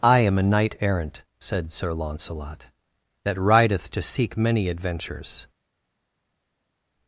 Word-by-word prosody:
I 125 +1 +7
am 100 -3 +2
a - - +1
knight 105 +2 +1
errant, 90 -7 -3 0.2
said 85 -4 -2
Sir 85 +1 -1
Launcelot, 75 -1 -6 0.5
that 100 -2 -3
rideth 105 -1 +3
to - - -4
seek - - +5
many 110 -3 0
adventures. 85 -1 -5
95 Hz, 120 wpm, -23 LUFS, 85-105 Hz, 0.5 s, I